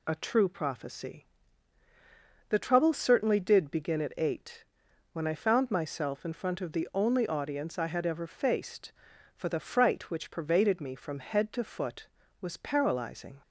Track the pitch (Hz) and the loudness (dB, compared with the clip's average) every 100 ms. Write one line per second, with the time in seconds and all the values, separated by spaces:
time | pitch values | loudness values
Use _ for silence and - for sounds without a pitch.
0 | - 156 - 233 190 - 147 127 - - | -6 -6 0 2 2 0 -4 -4 -10 -10
1 | - 151 _ _ _ _ _ _ _ _ | -12 -12 _ _ _ _ _ _ _ _
2 | - - _ _ _ 208 - 262 320 - | -20 -20 _ _ _ -2 4 6 6 2
3 | - 240 220 208 180 202 147 160 147 156 | 4 4 4 0 4 4 4 -4 -2 -2
4 | 151 - 156 127 - - _ _ _ _ | -2 -2 -2 -2 -8 -20 _ _ _ _
5 | _ 165 156 156 220 240 262 190 156 - | _ -4 -4 -2 2 2 4 0 -2 -2
6 | 147 139 165 165 185 175 175 160 - 196 | -4 -2 -6 -4 -4 -4 -4 -4 -2 0
7 | 220 254 233 151 143 143 160 - 165 175 | 2 2 0 0 -2 -4 -6 -4 -2 0
8 | 170 160 170 - 262 143 - - - _ | -2 -2 -6 -2 0 0 -4 -14 -18 _
9 | - - - _ 170 156 - - 240 - | -20 -20 -20 _ -4 -4 -2 4 4 2
10 | - 165 - - 151 170 214 170 139 131 | -6 -8 -6 -8 2 4 4 0 -4 -8
11 | - 143 - 208 214 - 220 - 135 - | -8 -8 -2 -2 0 -4 -6 -4 -6 -6
12 | - _ _ _ 175 - - 285 254 127 | -20 _ _ _ -10 -8 -2 2 2 0
13 | 120 120 - 139 _ | -4 -10 -16 -18 _